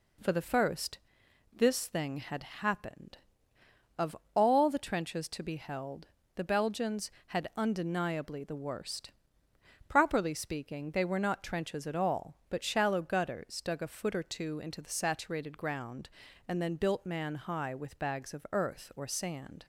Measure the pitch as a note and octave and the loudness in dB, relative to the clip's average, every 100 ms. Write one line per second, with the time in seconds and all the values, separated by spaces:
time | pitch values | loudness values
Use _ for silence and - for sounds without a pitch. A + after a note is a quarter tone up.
0 | _ _ - E3+ - B3 F#3+ E3+ - - | _ _ 0 0 2 4 4 2 -6 -8
1 | _ _ _ _ _ - A#3+ B3+ - E3+ | _ _ _ _ _ 4 4 4 -2 -2
2 | D3 C3+ - D3 - - G#3 - - - | -2 -4 -4 -6 -6 -4 -2 -2 -6 -12
3 | - - _ _ _ _ - _ _ - | -18 -20 _ _ _ _ -20 _ _ -2
4 | E3 - _ G#3 A3 C4 D4+ C#4 - F3+ | -2 -2 _ 6 8 8 6 4 0 -2
5 | E3 E3+ D#3 - E3 D#3+ - C#3 C#3 C#3 | 0 -4 -4 -6 -6 -6 -4 -6 -4 -8
6 | - _ _ - F3+ G3+ A3 G#3+ A3+ G#3+ | -14 _ _ -6 2 4 4 2 0 0
7 | - - _ F3+ - - A3 F#3 E3+ F3 | -6 -12 _ -2 -2 0 2 2 0 2
8 | F3 D#3+ D3 D3 C#3 D3 C#3+ B2+ - - | 2 0 -2 -8 -6 -6 -4 -4 -6 -8
9 | - _ _ _ _ _ - - - C#4 | -10 _ _ _ _ _ -20 -20 4 6
10 | D#4+ A#3+ E3 D#3 - D#3 C#3 D3 D3 F#3 | 6 4 2 -2 -4 -6 -4 -6 -2 0
11 | F3+ F#3+ G3+ - - F3 D#3+ D3+ C#3+ D#3+ | 2 2 2 0 -2 -4 -4 -6 -4 0
12 | F#3 C3 - - _ F3+ - A3 G#3 F#3+ | 2 0 -4 -20 _ -4 0 4 4 2
13 | D#3+ F#3 F3 A#2 - - - E3 D#3+ - | 2 0 0 -4 -8 -8 -4 -4 -4 -2
14 | G#3+ G3 D#3+ - D#3+ D3+ D#3+ D#3+ D3+ - | -2 -2 -4 -4 -4 -4 -6 -8 -6 0
15 | E3+ D#3 - D#3+ D3 D3 D#3 C#3+ A#2 B2+ | 0 0 -2 -4 -4 -4 -2 -2 -6 -10
16 | - - - - - F3+ E3+ E3 G3 G3 | -12 -16 -20 -16 -2 0 0 2 2 2
17 | F#3 E3 D#3 D3+ - E3 C3+ C3 C#3+ - | 0 -2 -2 -4 -4 -2 -2 -4 -8 -4
18 | C#3+ C3+ - D3 - G#3 E3+ - - - | -4 -2 -6 -12 -2 0 0 -4 -14 -10
19 | C#3 - F3+ C#3+ C3+ - | -4 -4 -4 -6 -10 -14